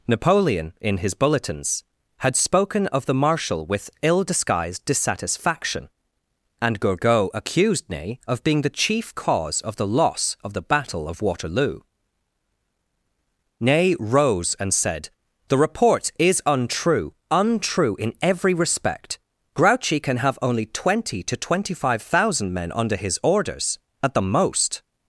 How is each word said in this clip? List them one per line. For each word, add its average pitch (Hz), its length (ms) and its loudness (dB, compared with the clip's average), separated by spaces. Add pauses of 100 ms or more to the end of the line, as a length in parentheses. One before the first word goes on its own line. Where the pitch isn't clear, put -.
Napoleon, 120 720 2
in 101 160 0
his 90 160 -2
bulletins, 123 720 -2 (340)
had 131 180 0
spoken 196 520 2
of 135 180 -2
the 139 80 0
marshal 135 520 0
with 98 260 -4 (100)
ill 170 220 2
disguised 92 600 -2
dissatisfaction, - 1040 -4 (720)
and 113 180 0
Gourgaud 107 540 2
accused 175 560 -2
Ney 90 380 -8
of 120 160 -4
being 151 180 2
the 139 140 -4
chief - 400 -2
cause 85 480 -2
of 107 140 -6
the 107 100 -2
loss 127 560 0
of 104 120 -8
the 98 80 -4
Battle 107 460 -2
of 87 140 -6
Waterloo. 92 580 -2 (1800)
Ney 160 400 4
rose 113 580 2
and 98 140 -2
said: 80 380 -2 (380)
"The 135 100 2
report 185 600 2
is 175 280 2
untrue, 127 680 0 (180)
untrue 185 680 0
in 110 260 -4
every 185 320 2
respect: - 640 -2 (360)
Grouchy 170 460 2
can 131 180 -2
have 135 220 0
only 120 240 0
twenty 185 600 -2
to - 120 -4
twenty 185 380 -2
five 120 260 0
thousand 170 540 0
men 87 180 -4
under 110 240 0
his 92 260 -4
orders, 165 560 -2 (240)
at 135 120 -2
the 107 100 2
most. - 580 0 (260)